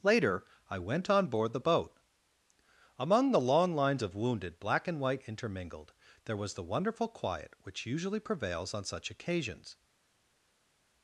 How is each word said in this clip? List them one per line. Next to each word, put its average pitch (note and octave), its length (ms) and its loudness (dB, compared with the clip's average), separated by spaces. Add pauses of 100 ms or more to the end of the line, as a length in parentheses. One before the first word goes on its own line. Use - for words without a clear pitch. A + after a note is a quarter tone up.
"Later, F3 420 4 (220)
I G2 120 -6
went B2+ 320 -2
on G3 160 4
board A2+ 260 0
the C3 80 -4
boat. B2+ 400 0 (1000)
Among A#3 320 4
the F#3 80 6
long D#3 340 6
lines C#3 300 2
of F#2 100 -4
wounded, G#2 460 -2
black B2 280 -2
and E3 140 -4
white C3+ 260 -2
intermingled, F#2 680 -8 (320)
there A2 100 -4
was G2+ 160 -4
the F#2+ 120 -8
wonderful F3+ 440 -2
quiet F2 520 -6
which - 260 -12
usually F3+ 340 -4
prevails F#2+ 540 -4
on G2+ 100 -6
such - 260 -8
occasions. D3+ 680 -6 (1300)